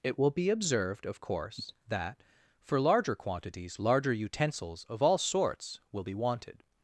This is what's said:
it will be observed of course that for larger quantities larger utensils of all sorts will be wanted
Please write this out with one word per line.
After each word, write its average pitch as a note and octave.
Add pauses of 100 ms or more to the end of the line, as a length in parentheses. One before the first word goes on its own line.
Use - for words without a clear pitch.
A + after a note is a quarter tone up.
it C3
will C#3
be F3+
observed C3+
of -
course - (140)
that G2 (360)
for C#3
larger D#3+
quantities F2+
larger B2+
utensils G#2+
of A2+
all E3+
sorts - (120)
will G2
be G2
wanted A#2 (200)